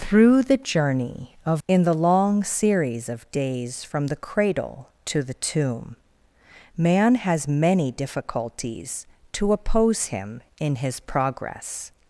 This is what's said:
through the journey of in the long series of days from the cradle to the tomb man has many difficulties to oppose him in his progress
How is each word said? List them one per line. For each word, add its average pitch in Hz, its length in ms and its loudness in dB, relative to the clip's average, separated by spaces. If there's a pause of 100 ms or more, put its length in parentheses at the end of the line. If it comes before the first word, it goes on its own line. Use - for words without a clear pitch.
through 240 420 6
the 269 140 4
journey 135 760 -2 (100)
of 160 220 0
in 185 160 4
the 170 100 4
long 190 500 2
series 151 640 0
of 117 240 -10
days 127 520 -4
from 143 240 -4
the 135 80 -2
cradle 143 720 -4 (160)
to - 160 -2
the 131 140 -8
tomb 123 600 -4 (800)
man 190 400 4
has 170 320 -2
many 151 440 2
difficulties 117 1120 -8 (280)
to 208 200 0
oppose 220 540 2
him 107 340 -10 (160)
in 147 200 -2
his 131 220 -4
progress - 920 -6 (180)